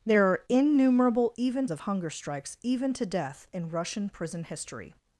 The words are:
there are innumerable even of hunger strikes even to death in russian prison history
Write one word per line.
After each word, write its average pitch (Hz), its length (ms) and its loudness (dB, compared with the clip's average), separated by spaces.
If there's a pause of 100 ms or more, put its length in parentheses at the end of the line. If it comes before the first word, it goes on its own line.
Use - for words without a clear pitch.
there 208 220 6
are 185 220 2
innumerable 254 880 4
even 254 320 -2
of 156 120 -6
hunger 190 300 -4
strikes - 540 -8
even 254 300 -2
to 247 120 -4
death 165 460 -6
in 170 180 -8
russian 175 380 -4
prison 170 360 -8
history 143 500 -12 (260)